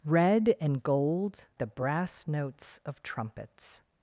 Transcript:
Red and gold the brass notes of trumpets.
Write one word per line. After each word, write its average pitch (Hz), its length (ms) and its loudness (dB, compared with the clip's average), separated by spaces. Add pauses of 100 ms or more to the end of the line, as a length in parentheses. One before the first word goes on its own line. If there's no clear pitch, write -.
Red 185 580 4
and 139 200 0
gold 156 600 0 (160)
the 123 80 -4
brass 147 600 -4
notes 147 600 -6
of 143 160 -12
trumpets. - 800 -12 (200)